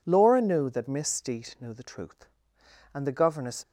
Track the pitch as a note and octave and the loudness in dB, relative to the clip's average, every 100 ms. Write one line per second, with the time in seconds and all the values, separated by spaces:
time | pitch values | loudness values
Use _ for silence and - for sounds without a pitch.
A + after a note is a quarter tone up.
0 | - F#3 A3 B3+ G#3+ E3 C3+ B2 A#2 C#3 | 4 6 6 6 2 0 0 -4 -4 -6
1 | D3+ - - A#2 A#2 - A#2+ A2+ - - | -4 -6 -6 -8 -10 -14 -14 -14 -16 -14
2 | E2+ _ - _ _ _ _ - _ C#3+ | -14 _ -20 _ _ _ _ -20 _ -6
3 | C#3 B2+ E3 D#3 B2 - - | -6 2 2 2 -8 -10 -14